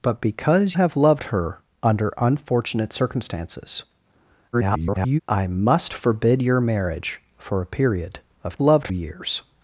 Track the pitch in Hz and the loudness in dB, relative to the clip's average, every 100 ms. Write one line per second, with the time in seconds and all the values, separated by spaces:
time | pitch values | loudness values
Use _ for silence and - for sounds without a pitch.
0 | 127 113 113 - - 175 202 175 175 143 | -2 0 -4 -2 2 2 2 2 0 4
1 | 151 147 - 104 82 - _ _ 113 104 | 4 4 0 -4 -4 -8 _ _ 2 2
2 | 107 - 120 143 - 120 - 113 110 - | 0 0 0 0 0 0 0 -2 -4 -2
3 | 127 131 - 87 82 - - - - _ | -2 -2 -6 -8 -6 -8 -4 -6 -8 _
4 | _ _ _ _ _ 120 98 87 82 98 | _ _ _ _ _ 0 2 0 0 -2
5 | 95 151 - 101 92 92 104 165 - - | 0 -2 0 -2 0 0 2 2 0 -2
6 | 120 110 113 131 123 127 117 107 90 80 | -2 2 2 2 2 2 2 0 -2 -4
7 | - - _ _ - 98 90 - 135 95 | -8 -12 _ _ -4 -4 -4 -2 0 0
8 | 82 - _ _ 85 - 139 151 - 92 | -6 -14 _ _ -10 0 4 4 2 -6
9 | 80 87 - - _ _ | -6 -8 -6 -6 _ _